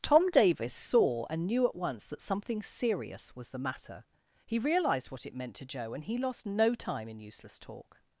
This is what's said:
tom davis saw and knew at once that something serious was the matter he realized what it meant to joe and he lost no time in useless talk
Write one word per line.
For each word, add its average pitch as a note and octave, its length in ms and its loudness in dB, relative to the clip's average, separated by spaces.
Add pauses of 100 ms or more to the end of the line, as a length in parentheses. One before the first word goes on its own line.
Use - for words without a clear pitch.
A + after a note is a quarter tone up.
tom F4 300 8
davis F3 420 4
saw C#3 560 2
and E3 160 -2
knew A#3+ 220 2
at - 80 -2
once C#3 320 -4
that - 140 -8
something G#3 400 -2
serious D#3 760 -4
was B2 140 -10
the B2+ 100 -8
matter B2+ 440 -8 (420)
he A3+ 140 -2
realized C4 520 0
what - 140 -10
it - 100 -10
meant B2+ 220 -6
to C#3+ 80 -10
joe A#2 280 -6
and D3 100 -6
he A3 140 -4
lost B3+ 280 -4
no A3 280 4
time C3 340 -4
in A2 120 -10
useless G#2+ 400 -12
talk - 420 -14 (180)